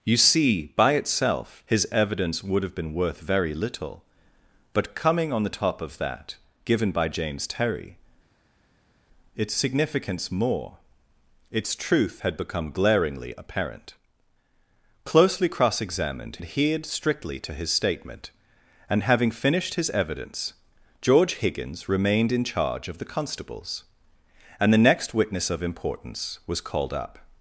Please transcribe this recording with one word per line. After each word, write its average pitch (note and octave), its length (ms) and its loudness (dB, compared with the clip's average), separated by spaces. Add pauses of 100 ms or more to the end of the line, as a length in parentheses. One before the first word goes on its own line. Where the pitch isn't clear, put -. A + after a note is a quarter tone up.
You A2+ 140 4
see, A#2 580 4
by A#2 180 6
itself - 720 -2
his A2 260 2
evidence G2 520 0
would F#2+ 200 0
have F2+ 120 -6
been D#2+ 180 -6
worth E2+ 260 -2
very E2+ 340 0
little, D#2+ 500 -6 (720)
but - 220 0
coming D#3+ 360 0
on A2 120 2
the G2+ 60 0
top - 320 -2
of D2+ 180 -8
that C2 360 -6 (280)
given A2+ 280 2
by E2 160 2
James D#2 400 -4
Terry, F#2+ 500 -4 (1400)
its G#2+ 200 -2
significance C3 760 -2
more, F#2 480 -2 (720)
its A2 240 -2
truth - 460 0
had F2 140 -2
become D#2+ 360 -6
glaringly D#2+ 680 2
apparent. - 580 -8 (1080)
Closely F3+ 420 6
cross B2 320 2
examined, D2 580 -4
adhered D3+ 480 -2
strictly E2 560 -4
to - 120 -10
his D#2 180 -6
statement; - 600 -2 (580)
and G2+ 160 2
having A#2+ 260 4
finished - 440 -2
his D#3+ 160 -2
evidence, D#2 640 -4 (480)
George D#3+ 340 4
Higgins C#2+ 520 -4
remained G#2 460 2
in B2 100 0
charge C2 460 -2
of D#2+ 100 -10
the - 60 -6
constables, - 800 -8 (720)
and G#2 140 6
the A2 120 8
next D#3 300 4
witness G2+ 340 0
of E2+ 140 -2
importance - 840 -6
was E2+ 140 -4
called C#2 340 -4
up. - 260 -6 (220)